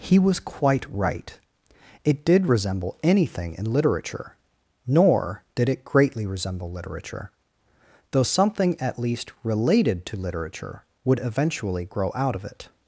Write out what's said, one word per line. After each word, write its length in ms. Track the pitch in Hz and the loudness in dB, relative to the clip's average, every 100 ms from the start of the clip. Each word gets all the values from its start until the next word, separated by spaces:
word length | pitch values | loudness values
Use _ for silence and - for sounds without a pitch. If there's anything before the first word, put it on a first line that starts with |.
He 160 | - 190 | 6 6
was 220 | 190 185 | 6 0
quite 520 | - - 139 135 - | -6 0 0 0 -2
right; 460 | 101 95 - - - _ _ _ _ - - | -4 -2 -4 -12 -20 _ _ _ _ -20 -4
it 220 | - 147 | -2 0
did 220 | - 185 | 2 2
resemble 520 | 180 117 98 95 90 - | 4 2 2 -4 -6 -2
anything 520 | 160 196 160 - 85 | 2 2 2 -4 -8
in 180 | 82 107 | -6 -2
literature, 640 | 123 151 85 - - - _ _ _ _ _ 120 | 0 2 0 -4 -12 -14 _ _ _ _ _ 2
nor 560 | 143 190 107 87 95 _ | 4 6 4 0 -8 _
did 120 | - 123 | -2 0
it 160 | 131 | -2
greatly 420 | - 139 139 117 | 2 4 4 0
resemble 460 | 101 95 92 92 87 | -4 -4 -6 -6 -8
literature, 640 | 90 87 82 - - - _ _ _ _ _ _ _ _ | -10 -10 -10 -10 -12 -12 _ _ _ _ _ _ _ _
though 100 | 135 | 0
something 560 | 127 - 208 208 180 - | 2 2 2 2 0 0
at 180 | 127 - | -4 -4
least 360 | 120 117 - - | -4 -4 -8 -8
related 640 | 113 107 120 226 156 90 | -4 0 2 4 2 -2
to 120 | - 95 | -6 -8
literature 680 | 92 85 80 - - - _ _ | -6 -6 -8 -10 -14 -14 _ _
would 160 | 127 127 | 0 0
eventually 680 | 117 110 156 - 101 90 | 0 -2 -2 -2 -4 -4
grow 280 | 87 - 95 | -6 -4 -4
out 220 | 120 135 110 | -2 -4 -4
of 80 | |
it. 240 | 98 - - _ | -10 -16 -20 _